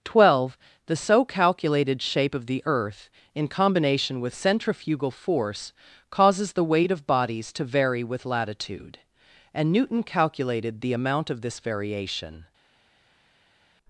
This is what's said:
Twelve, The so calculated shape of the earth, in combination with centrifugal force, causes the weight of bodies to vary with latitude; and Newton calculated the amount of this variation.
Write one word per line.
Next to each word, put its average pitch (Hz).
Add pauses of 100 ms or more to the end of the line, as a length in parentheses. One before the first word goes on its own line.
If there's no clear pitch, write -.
Twelve, 143 (300)
The 160
so 220
calculated 147
shape 139
of 123
the 127
earth, 117 (280)
in 151
combination 147
with 123
centrifugal 156
force, 117 (360)
causes 196
the 180
weight 165
of 165
bodies 117
to 160
vary 127
with 120
latitude; 104 (560)
and 156
Newton 233
calculated 123
the 123
amount 131
of 123
this 117
variation. 101 (1400)